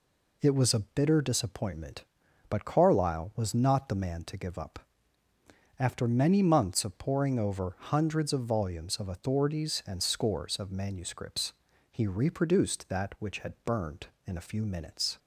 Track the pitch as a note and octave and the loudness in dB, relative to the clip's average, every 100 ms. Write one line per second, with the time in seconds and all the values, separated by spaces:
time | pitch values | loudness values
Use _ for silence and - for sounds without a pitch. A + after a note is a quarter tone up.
0 | _ _ _ _ D3 C3+ A#2+ A2 - - | _ _ _ _ 2 4 4 2 -2 0
1 | C#3+ D#3 C3 A#2+ A2 - G#2+ D#2 D2+ - | 4 4 2 -2 -4 -6 -6 -6 -12 -14
2 | _ _ _ _ _ - - - F#3 A2+ | _ _ _ _ _ -4 0 4 6 6
3 | F2+ D#2+ E2 - G#2+ A#2+ C3+ C3+ - G2 | 2 -2 -6 -4 -2 2 4 2 0 -4
4 | F#2 E2 - F2+ F#2+ E2+ D#2 - _ _ | -2 -6 -10 -8 -8 -8 -12 -14 _ _
5 | _ _ _ _ - _ _ _ B2+ - | _ _ _ _ -20 _ _ _ -2 2
6 | A#2+ A#2+ D3+ G3 F#3 D#3 F#2 - G#2 - | 2 4 4 6 6 4 4 -2 -4 -6
7 | - C#3 C#3 B2 G#2 F#2+ F#2 - - D3 | -4 0 0 0 0 -2 -4 -6 0 2
8 | D#3+ D#3 D3+ C#3 A#2 A2 F#2+ E2 E2 - | 2 0 0 -2 0 0 0 -4 -8 -6
9 | F#2+ F#2 - C3+ D3 D#3 D#3 - - F2+ | -6 -4 0 2 0 -2 -4 -6 -6 -4
10 | - - A2+ E2 D#2+ - F#2+ F#2+ G2 F#2 | -4 0 0 0 -4 -8 -6 -6 -6 -6
11 | E2+ - - - - _ _ _ _ - | -10 -10 -10 -6 -8 _ _ _ _ -2
12 | G#2 F#2 D3 - D#3+ F#3 D3+ - - F#2+ | -2 0 -2 0 2 4 2 -2 -4 -4
13 | G2 - G#2 - - - - A#2 D#2+ - | -4 -6 -8 -8 -10 -8 -2 -2 -2 -8
14 | - _ - F2 - A2 A2 F2+ D#2+ - | -16 _ -10 -10 -6 -4 -4 -4 -8 -6
15 | - - | -6 -6